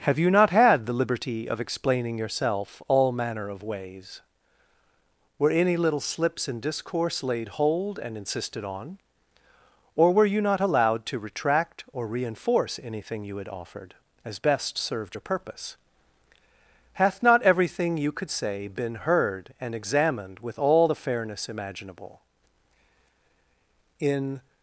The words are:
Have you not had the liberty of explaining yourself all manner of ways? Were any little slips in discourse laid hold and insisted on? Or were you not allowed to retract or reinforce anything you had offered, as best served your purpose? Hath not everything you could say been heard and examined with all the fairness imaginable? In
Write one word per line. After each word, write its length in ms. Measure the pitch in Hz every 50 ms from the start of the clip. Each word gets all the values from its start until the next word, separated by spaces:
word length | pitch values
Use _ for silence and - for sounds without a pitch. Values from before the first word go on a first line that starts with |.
| -
Have 120 | 156 131
you 140 | 143 170 180
not 180 | 190 202 214 -
had 380 | 180 208 247 240 175 127 110
the 100 | 110 120
liberty 500 | 120 127 110 123 110 - 139 117 113 113
of 140 | 123 123 107
explaining 560 | 104 - - - - 135 127 127 120 117 117
yourself 640 | 113 110 107 - - 139 120 104 101 104 - - - -
all 240 | - 135 135 131 131
manner 360 | 123 120 120 120 113 110 101
of 140 | 101 101 95
ways? 600 | 101 110 107 98 95 92 92 95 92 - - - _ _ _ _ _ _ _ _ _ _ _ _ _ _ _ _ _ _ _ _ _ _ _
Were 140 | _ 143 151
any 260 | 160 165 180 180 175
little 220 | 170 170 160 151 143
slips 480 | - - - - 165 165 - - -
in 120 | - 123 117
discourse 640 | 104 151 156 - - - - 165 170 170 - -
laid 280 | - 127 120 117 113 104
hold 500 | - - 147 151 160 175 196 208 196 -
and 180 | - 120 113
insisted 480 | 107 101 - - 127 - - - 120 101
on? 320 | 98 95 95 110 147 190 - _ _ _ _ _ _ _ _ _ _ _ _ _ _ _ _ _ _ _
Or 160 | 151 165 175
were 140 | 180 208 214
you 160 | 202 196 214
not 180 | 202 202 202 180
allowed 460 | 190 196 151 127 113 113 113 113 110
to 140 | - - 117
retract 640 | 101 104 _ - - 143 143 156 170 _ - - - - -
or 140 | 131 117
reinforce 720 | 104 113 127 123 117 110 - - 240 247 220 127 - - - -
anything 400 | 117 110 107 - - 117 107 104
you 140 | 101 101
had 100 | 101 98
offered, 460 | - 98 92 87 - - 101 98 92 - _ _ _ _ _ _
as 140 | 117 104
best 400 | - - 151 143 - - - -
served 400 | - - - 131 113 107 92 -
your 60 | 104
purpose? 560 | _ - 190 180 _ - - - - - - _ _ _ _ _ _ _ _ _ _ _ _ _ _ _ _ _ _ _ _ _ _ _ _
Hath 280 | - 185 196 - -
not 180 | 247 240 233 240
everything 560 | 247 196 180 180 180 160 - - 175 170 170
you 160 | 156 143 147
could 180 | 147 - 196 -
say 360 | - - - 107 101 101 101
been 300 | 101 95 127 123 117 117
heard 580 | 110 - 156 175 170 131 104 95 95 90 - - _
and 160 | 131 120 113
examined 680 | 113 101 98 135 143 151 165 139 110 95 95 95 95
with 160 | 117 120 107 -
all 300 | 147 143 156 165 165
the 100 | 156 147
fairness 520 | - - 139 123 117 113 110 104 - - -
imaginable? 720 | 110 107 101 98 95 - 104 98 87 - 98 101 107 _ _ _ _ _ _ _ _ _ _ _ _ _ _ _ _ _ _ _ _ _ _ _ _ _ _ _ _ _ _ _ _ _ _ _ _ _
In 400 | 156 143 139 139 135 135 135 131 _ _ _ _